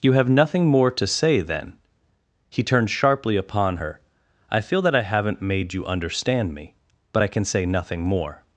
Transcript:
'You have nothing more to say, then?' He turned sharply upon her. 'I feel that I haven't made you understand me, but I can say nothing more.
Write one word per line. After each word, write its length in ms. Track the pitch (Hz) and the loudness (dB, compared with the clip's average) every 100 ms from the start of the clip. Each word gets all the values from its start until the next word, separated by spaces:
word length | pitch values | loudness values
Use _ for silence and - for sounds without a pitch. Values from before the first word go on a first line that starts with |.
'You 120 | 131 | 4
have 160 | 131 127 | 4 4
nothing 360 | 131 156 185 | 4 4 2
more 240 | 170 135 127 | 4 4 4
to 140 | - | 0
say, 360 | 101 - 160 127 | -4 0 0 0
then?' 360 | 80 76 - - _ _ _ _ _ _ _ | -2 -8 -8 -20 _ _ _ _ _ _ _
He 140 | - | -6
turned 260 | 113 127 110 | 0 0 0
sharply 480 | - 139 139 113 101 | 0 0 0 -2 -2
upon 400 | 95 104 98 87 | -2 -2 -2 -2
her. 240 | 78 - _ _ _ _ _ | -8 -10 _ _ _ _ _
'I 120 | 110 | -4
feel 200 | 107 185 | 0 0
that 140 | 180 135 | 2 0
I 60 | |
haven't 400 | 101 107 104 - | 0 -2 -2 -4
made 320 | 98 95 92 | -2 -2 -2
you 120 | 95 - | -6 -4
understand 680 | 92 82 - - 127 95 | -4 -4 -4 -2 -2 -2
me, 200 | 73 80 _ _ _ _ | -6 -16 _ _ _ _
but 120 | 110 | -2
I 60 | 104 | 0
can 160 | 113 | -2
say 220 | 98 101 90 | -2 -2 0
nothing 360 | 92 85 85 | -2 -4 -6
more. 420 | 90 95 76 - _ | -2 -2 -4 -10 _